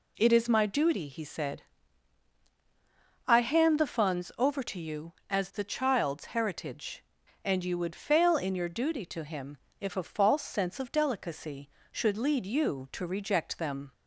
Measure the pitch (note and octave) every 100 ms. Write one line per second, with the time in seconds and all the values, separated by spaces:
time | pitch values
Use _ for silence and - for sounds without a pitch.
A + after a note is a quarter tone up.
0 | _ - A3+ A#3 A#3 A3 G#3+ C4+ E4 A#3+
1 | C#3+ C3+ D3 - C#3+ D3 _ _ _ _
2 | _ _ _ _ _ _ _ _ _ _
3 | _ _ - A#3+ A#3 D#4 D#4+ D4+ D4 -
4 | G3 F3+ F3 - C4+ C#4 A#3+ F#3 D#3+ D3+
5 | E3 _ _ G3 F#3 - G3 - C4 B3+
6 | D3+ D3 - A#3 A3 E3+ D#3 D3 - -
7 | _ _ _ _ - F#3+ F3+ F3 E3+ D#3+
8 | - D4+ F4 E4+ F#3+ F#3 F3 E3+ C#4 D#4
9 | F3+ E3+ D3 D3+ C3+ D3 _ _ G3 -
10 | E3 - G3+ D4 - - F3+ - C4 D4+
11 | D4+ G#3+ F3 D#3 D#3 C#3 C#3 _ _ -
12 | A3 G3+ C4+ C#4+ F#3+ C4 C#4 C#3 C3 -
13 | E3+ G3 G3 F#3+ - - D#3 C#3 C#3 _